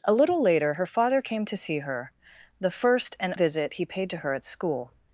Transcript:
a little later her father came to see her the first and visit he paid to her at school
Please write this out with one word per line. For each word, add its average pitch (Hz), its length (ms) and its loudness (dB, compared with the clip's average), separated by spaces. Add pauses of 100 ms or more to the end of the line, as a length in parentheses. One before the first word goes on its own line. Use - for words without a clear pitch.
a 208 100 2
little 311 280 4
later 156 320 4
her 175 140 -2
father 254 340 2
came 214 240 -4
to 208 100 -6
see 160 240 -2
her 131 320 -6 (480)
the 185 120 0
first 247 480 2
and 185 160 -4
visit 156 400 0
he 175 120 -4
paid 190 240 -6
to 175 80 -6
her 147 160 -4
at 135 100 -6
school 131 480 -4 (220)